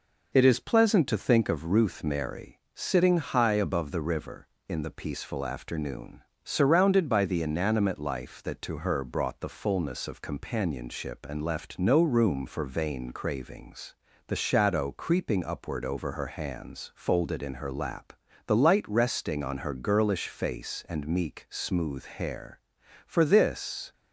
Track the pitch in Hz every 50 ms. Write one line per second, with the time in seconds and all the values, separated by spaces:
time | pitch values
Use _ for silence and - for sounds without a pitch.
0 | _ _ _ _ _ _ _ 135 127 131 120 - _ - - 226 226 214 - 190
1 | 139 - - 98 - - 123 113 110 - 87 71 78 82 95 113 113 95 - -
2 | - 76 73 71 67 57 50 - - - - _ _ _ _ - - - - 180
3 | 175 185 175 170 143 - - 127 117 113 107 107 101 76 87 85 80 71 85 85
4 | 73 80 82 78 - 65 52 50 - _ _ _ _ - 90 80 73 78 - -
5 | - 78 73 - - - 78 69 67 64 65 - - - 87 80 76 71 64 57
6 | 57 50 - - _ _ _ _ _ - - - 143 135 160 180 190 202 185 196
7 | 170 135 117 104 101 85 92 85 80 76 76 85 92 104 110 110 101 98 - -
8 | 73 71 65 64 64 - - - - 82 73 _ - - 82 73 80 92 80 71
9 | 67 65 65 78 69 65 - _ - 73 - - - 107 98 92 80 71 62 -
10 | - - 67 - - - 73 69 - - 120 113 98 85 71 62 60 60 - -
11 | - 65 58 - - 67 73 76 76 82 80 78 - - - - 90 107 131 160
12 | 170 156 120 117 117 98 73 67 67 67 - - 76 67 65 80 80 78 69 64
13 | 64 62 62 - - 85 73 67 60 - 62 53 52 50 - - - - _ _
14 | _ _ _ _ _ - 101 - - - - 113 104 101 87 78 69 69 - -
15 | - - 170 185 - - 110 92 73 69 85 - - - 69 64 62 65 69 67
16 | - 71 67 76 69 69 - - 78 71 64 55 50 - - - - - _ -
17 | - - 95 87 87 71 82 67 69 69 65 64 71 69 67 71 73 65 52 50
18 | - _ - _ _ _ _ - _ - 107 113 135 160 190 208 - - 104 113
19 | 120 123 - - - - 78 73 69 67 69 65 67 76 69 64 62 104 101 107
20 | 110 104 98 - - - - - 95 76 62 57 58 - - - - - 87 78
21 | 71 76 85 90 87 73 _ - - _ - - - - 95 87 82 76 69 67
22 | - - - - 92 76 64 53 55 58 - _ _ _ _ _ _ _ - -
23 | _ _ - 170 160 143 180 214 156 82 62 - - - - - - - _ _
24 | _ _